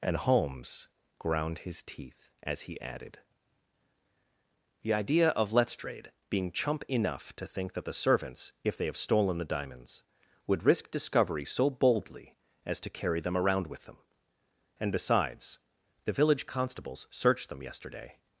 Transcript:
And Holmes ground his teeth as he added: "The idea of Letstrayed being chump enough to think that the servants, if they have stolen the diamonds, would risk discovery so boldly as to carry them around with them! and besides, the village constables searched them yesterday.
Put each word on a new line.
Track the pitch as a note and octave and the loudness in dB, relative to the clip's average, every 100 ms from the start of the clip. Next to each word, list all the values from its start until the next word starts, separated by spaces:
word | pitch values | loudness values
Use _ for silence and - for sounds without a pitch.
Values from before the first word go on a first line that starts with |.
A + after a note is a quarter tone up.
And | F#2 E2+ | 0 0
Holmes | - B2+ D2+ C2 B1 - - _ _ _ | 4 4 2 -4 -10 -12 -14 _ _ _
ground | E2 D#2+ D#2+ D#2+ | -2 0 0 -4
his | F#2 E2+ | -8 -8
teeth | - - C2 - - _ | -10 -12 -14 -16 -20 _
as | - D2 | -6 -6
he | - E2 | -6 -10
added: | - - - - _ _ _ _ _ _ _ _ _ _ _ _ _ _ _ _ | -10 -10 -12 -16 _ _ _ _ _ _ _ _ _ _ _ _ _ _ _ _
"The | G#2+ | 0
idea | G#2+ G#2 D#3+ E3 | 0 2 4 4
of | - G#2 | 4 4
Letstrayed | A2+ A#2+ - C3+ A#2 - _ _ | 4 2 -2 -8 -10 -16 _ _
being | G2 - | 0 0
chump | - - D3+ - | -2 -2 -2 0
enough | B2+ G2 C#2 - | 0 0 -2 -10
to | - | -10
think | F#2 - F#2+ | -8 -4 -4
that | - | -4
the | D#2 | -4
servants, | D2 C3+ A#2 C#2+ B1+ - _ | 0 4 2 2 -6 -8 _
if | G#2+ | -4
they | - | -2
have | E2 D2 | -4 -2
stolen | - G#2+ G2 E2+ | 2 4 4 0
the | |
diamonds, | D#2 D2+ C#2 B1 A#1+ - _ _ _ _ - | -2 -4 -4 -10 -12 -14 _ _ _ _ 0
would | F#3+ | 4
risk | A2 F3 - | 6 4 2
discovery | D3 - B2 F#2+ D2+ | -4 0 2 2 0
so | C#2+ - C#3 | -4 0 0
boldly | C3 C3 A2+ - D#2 - _ _ _ | 6 6 6 0 -14 -16 _ _ _
as | - F2+ | -4 -4
to | - | -4
carry | - F#2+ E2 | -4 -2 0
them | F2 F2+ | 0 2
around | F#2+ F#2+ E2 | 2 2 -2
with | C#2+ | -10
them! | - - _ _ _ _ _ _ _ _ | -14 -20 _ _ _ _ _ _ _ _
and | G#2 | -2
besides, | F#2+ - A2+ C2+ A#1 - - _ _ _ _ | 0 4 2 2 -4 -10 -10 _ _ _ _
the | - | -4
village | G2+ D3+ C#3 - | 2 4 4 0
constables | C3 B2+ - - C2 - | -4 -4 -4 -10 -10 -12
searched | - B2 B2+ - | 2 2 2 -4
them | C#2 | -8
yesterday. | C2 - - - A#1 - _ _ | -8 -10 -10 -12 -14 -18 _ _